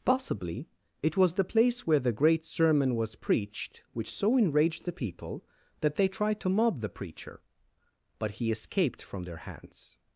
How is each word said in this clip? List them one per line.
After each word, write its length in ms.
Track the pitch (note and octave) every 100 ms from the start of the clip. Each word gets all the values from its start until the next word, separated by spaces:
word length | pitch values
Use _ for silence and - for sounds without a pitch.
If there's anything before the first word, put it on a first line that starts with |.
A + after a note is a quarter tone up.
Possibly 640 | - C4 - G2+ F2 F#2 D#3+ _ _ _
it 140 | D#3 F#3+
was 160 | F3+
the 120 | F3+
place 400 | F#3+ A3 B3 A#3+
where 140 | - D3+
the 140 | B2+
great 320 | G#2+ D#3 E3
sermon 500 | - - E3 D3 C3+
was 200 | A#2 A2
preached 720 | - - D#3 G#2 - - - _
which 200 | - -
so 240 | - G3+ B3+
enraged 480 | G3 C#3+ D#3+ -
the 80 | -
people 500 | - G#2 - E2+ A#2 _ _ _ _
that 140 | D3+
they 120 | D#3 F#3+
tried 320 | - G#3+ G#3
to 80 | F3+
mob 320 | G3 A#3 D3
the 80 | G#2
preacher, 520 | - F2+ - - - _ _ _ _ _ _ _ _
but 120 | G#2+
he 200 | - A2+
escaped 500 | A2 - - D3 -
from 220 | - F#2+
their 200 | F2 E2
hands. 540 | - E2 - - - - _